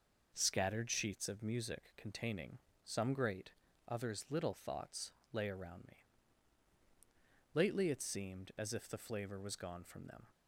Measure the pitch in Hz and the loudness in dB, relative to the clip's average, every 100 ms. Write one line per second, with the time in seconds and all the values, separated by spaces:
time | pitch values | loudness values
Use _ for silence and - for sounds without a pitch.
0 | _ _ _ - - 104 95 110 117 - | _ _ _ 2 4 6 4 2 0 2
1 | 110 92 - 104 110 120 113 80 - - | 0 0 -4 -2 0 0 -2 -6 -8 -10
2 | 107 - 117 98 64 - _ _ - - | -8 -2 -2 -2 -6 -10 _ _ -4 2
3 | 113 131 120 92 - - _ _ - 120 | 4 4 2 0 -10 -18 _ _ -4 -2
4 | 117 101 - 151 151 - - 69 - - | -2 -4 0 2 2 0 -2 -2 -4 -8
5 | - - _ 110 104 95 87 87 - - | -8 -10 _ 0 0 0 -6 -8 -14 -20
6 | _ _ _ _ _ _ _ _ - - | _ _ _ _ _ _ _ _ -20 -20
7 | - _ - - _ 147 196 190 185 131 | -20 _ -20 -20 _ 4 6 6 4 4
8 | - 98 95 92 92 - 107 110 - 110 | 0 -2 -2 -6 -6 -2 0 -2 -2 -8
9 | - 107 98 98 98 - 90 87 87 90 | -2 -2 -2 -4 -4 -4 -4 -4 -8 -10
10 | 90 - - _ | -10 -12 -16 _